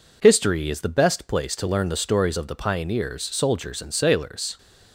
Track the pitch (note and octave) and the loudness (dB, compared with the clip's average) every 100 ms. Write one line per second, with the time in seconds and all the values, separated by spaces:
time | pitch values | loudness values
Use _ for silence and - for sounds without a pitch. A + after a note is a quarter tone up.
0 | - - G#3+ A3+ G#2 E2 D2+ C#2+ E2+ E2 | -20 6 6 8 2 0 -2 -4 -2 2
1 | E3+ - - F2+ C2+ - F#2 G2 F2+ D#2+ | 2 0 -4 -4 -2 -6 -2 0 0 -2
2 | - G#2 F2+ E2 C#2+ - G#2 F#2 E2 A#2 | 0 2 2 -2 -8 -6 -2 -2 -2 -4
3 | C#2 C2 - - C#3 A2 C#2+ - D2 - | -4 -8 -8 -2 0 0 -4 -10 -8 -2
4 | D#3 G#2+ D2 - - - - - - | 2 2 -2 -8 -10 -10 -20 -20 -20